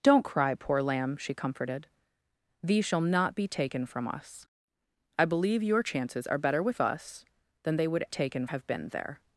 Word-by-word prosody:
"Don't 280 -2 +9
cry, 135 -3 +2
poor 140 +1 +1
lamb," 135 0 0
she 140 - -5
comforted, 135 +2 -5 0.8
"thee 205 +5 +4
shall 175 -5 +1
not 180 +2 +3
be 205 -2 -1
taken 135 -8 -2
from 120 -1 -5
us. - - -9 0.7
I 165 - +7
believe 190 +7 +2
your 215 +2 +4
chances 125 - -3
are - - +1
better 145 +2 +2
with 245 0 -1
us - - -2 0.4
than 155 0 +1
they 160 0 +2
would 170 +1 0
taken 135 -5 -2
have 130 0 -6
been - - -4
there. - - -7
150 Hz, 180 wpm, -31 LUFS, 135-185 Hz, 0.8 s, Don't